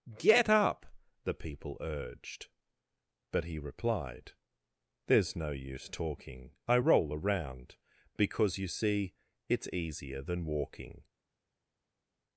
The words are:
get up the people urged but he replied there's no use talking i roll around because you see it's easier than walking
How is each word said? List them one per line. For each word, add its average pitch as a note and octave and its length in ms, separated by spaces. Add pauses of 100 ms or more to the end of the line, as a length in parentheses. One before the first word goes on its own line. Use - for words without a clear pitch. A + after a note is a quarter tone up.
(180)
get A3 320
up G#3 460 (300)
the F2+ 100
people D2 440
urged C#2+ 680 (800)
but E2+ 140
he E2 160
replied C#2+ 720 (760)
there's A#2 300
no D#2 160
use C2+ 360
talking C2+ 720 (100)
i B2 120
roll B2 340
around D#2 640 (400)
because G#2 420
you F#2+ 100
see G#2 460 (360)
it's A#2+ 240
easier D2 480
than F2 240
walking C#2+ 580 (1300)